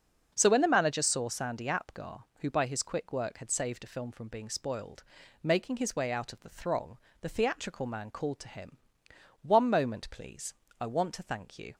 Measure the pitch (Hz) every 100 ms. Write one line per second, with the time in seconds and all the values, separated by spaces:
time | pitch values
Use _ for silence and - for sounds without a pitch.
0 | _ _ _ - 214 233 339 226 160 147
1 | 147 139 120 - 123 117 120 180 - -
2 | 90 - - _ 143 151 127 131 - 165
3 | - 135 113 - 120 - 127 123 - 131
4 | 120 - 110 113 110 - 139 120 98 -
5 | _ - - _ 156 180 - 247 254 -
6 | 127 120 120 - - - 175 151 - 110
7 | _ _ 160 - 233 - - - 123 113
8 | 104 - 147 139 110 - 92 - _ _
9 | _ - - _ 143 214 247 190 127 104
10 | - - 127 - - - _ _ 117 135
11 | 180 - - 113 95 - -